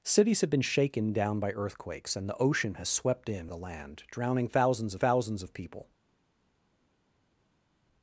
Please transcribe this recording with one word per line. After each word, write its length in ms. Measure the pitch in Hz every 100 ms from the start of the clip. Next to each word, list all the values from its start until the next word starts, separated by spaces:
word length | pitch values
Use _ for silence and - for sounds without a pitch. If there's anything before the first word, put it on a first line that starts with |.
Cities 380 | - - 220 208
have 80 | 165
been 120 | 143
shaken 520 | 123 - 139 120 107
down 260 | 107 104 107
by 120 | 101
earthquakes, 640 | 107 101 - - 76 -
and 120 | 101 98
the 80 | -
ocean 380 | 131 147 110
has 140 | 90 90
swept 400 | - 127 123 -
in 220 | 98 82
the 120 | 85
land, 460 | 92 80 71 73 -
drowning 380 | - 120 127 117
thousands 480 | 135 127 117 110
thousands 500 | 95 127 123 110 104
of 100 | 90
people. 340 | - 87 - - _ _ _ _ _ _ _ _ _ _ _ _ _ _ _ _ _ _ _ _ _